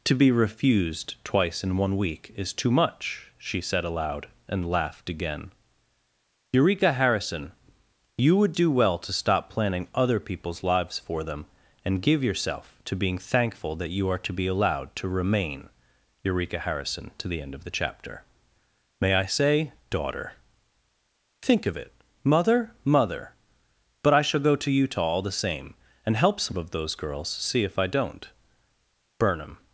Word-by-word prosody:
"To 140 - +5
be 135 0 +7
refused 110 -6 +1
twice 90 -3 0
in 95 -1 -1
one 100 0 +1
week 95 -6 -4
is 95 -1 -4
too - - 0
much!" - - 0
she - - -4
said 85 - -1
aloud, 80 -4 -4 0.2
and 90 -4 -3
laughed 90 0 -2
again. 80 -3 -6 1.0
"Eureka 180 +6 +5
Harrison 110 - +1 0.7
you 150 +9 +6
would 205 -3 +4
do 170 -1 +3
well 120 -10 +4
to 85 - -8
stop - - +2
planning 95 -5 -2
other 125 -3 +3
people's 85 -4 -8
lives 90 -2 +1
for 80 -1 -5
them, 75 -2 -8 0.4
and 95 0 0
give 150 +7 +3
yourself 125 - -3
to - - -3
being 90 -1 -1
thankful 115 -6 -1
that 85 0 -6
you 95 +1 -1
are 90 - 0
to 90 +2 -5
be 95 +1 -2
allowed 95 +2 0
to - - -4
remain 95 -5 -1 0.5
Eureka 90 -2 -1
Harrison 75 -5 -4
to - - -5
the 85 -2 -3
end 70 -2 -10
of 70 - -14
the - - -10
chapter. - - -5 0.8
'May 95 0 +4
I 95 0 +4
say 145 +7 +2 0.2
daughter?' - - -4 1.1
Think - - +3
of - - -1
it! - - -10 0.3
Mother, 225 - +4
Mother! 140 -8 +2 0.7
But 145 0 +6
I 145 - +8
shall 150 0 +2
go 145 0 +5
to 140 0 -2
Utah 135 -6 +2
all 85 +3 +1
the 100 - -4
same, 95 - -3 0.3
and 110 +1 +2
help 200 - +4
some 115 - -1
of 85 -1 -5
those 80 -1 -3
girls; 75 +1 -6
see 125 -4 0
if 100 - -5
I 95 - +3
don't." 90 - -3 0.9
Burnham - - 0
95 Hz, 165 wpm, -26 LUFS, 85-130 Hz, 1.1 s, I